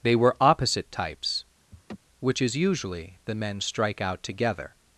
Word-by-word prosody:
They 120 0 +5
were 120 +2 +5
opposite 135 -3 +5
types, - - -3 0.7
which 130 +1 0
is 125 -1 +1
usually 95 - -2
the 110 - -5
men 105 -2 -5
strike 105 +1 -1
out 95 -3 -3
together. - - -3
115 Hz, 145 wpm, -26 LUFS, 100-130 Hz, 0.7 s, They